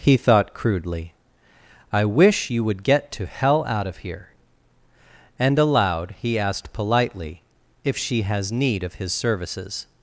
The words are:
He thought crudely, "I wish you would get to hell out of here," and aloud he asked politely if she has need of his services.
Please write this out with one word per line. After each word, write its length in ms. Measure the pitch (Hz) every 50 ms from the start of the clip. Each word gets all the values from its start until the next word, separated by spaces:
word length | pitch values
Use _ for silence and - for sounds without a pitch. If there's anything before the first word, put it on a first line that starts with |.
| -
He 140 | 143 139
thought 380 | 123 - - 113 104 101 - _
crudely, 580 | - - 117 101 90 82 87 85 82 82 82 _ _ _ _ _ _ _ _ _ _ _ _ - _ _ _ -
"I 120 | 104 107
wish 440 | 104 104 135 180 208 208 - - -
you 140 | 120 117 110
would 180 | 110 101 95
get 300 | - - 135 147 - -
to 160 | - - 98
hell 360 | - - - 135 135 147 156 151
out 200 | - 117 107 98
of 120 | 95 92
here," 320 | - - 95 82 87 92 _ _ _ _ _ _ _ _ _ _ _ _ _ _ _ _ _ - - _ _ _
and 220 | - 127 135 139 147
aloud 560 | 151 151 143 123 101 92 85 82 85 85 -
he 240 | - - 117 113 107
asked 320 | 101 98 98 - - -
politely 720 | - - 104 104 117 120 123 - - 95 82 78 87 - _ _ _ _ _ _ _ _ _
if 140 | 143 127
she 240 | - - - 127 113
has 320 | 101 98 107 101 98 101 113
need 320 | 123 143 135 110 92 87
of 80 | 87 -
his 200 | - 98 87 -
services. 760 | - - 120 110 90 90 - - 101 92 95 - - - _ _ _